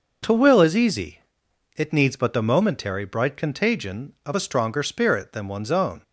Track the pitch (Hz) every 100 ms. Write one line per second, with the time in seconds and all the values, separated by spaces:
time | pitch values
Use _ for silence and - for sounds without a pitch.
0 | _ _ - 226 277 240 160 196 240 117
1 | 80 - _ _ _ _ _ - - 151
2 | 139 - 120 123 110 139 214 135 104 95
3 | 101 113 135 139 156 143 214 220 101 98
4 | 139 _ - 190 - 131 113 143 139 -
5 | 233 110 - 110 98 101 107 175 160 85
6 | _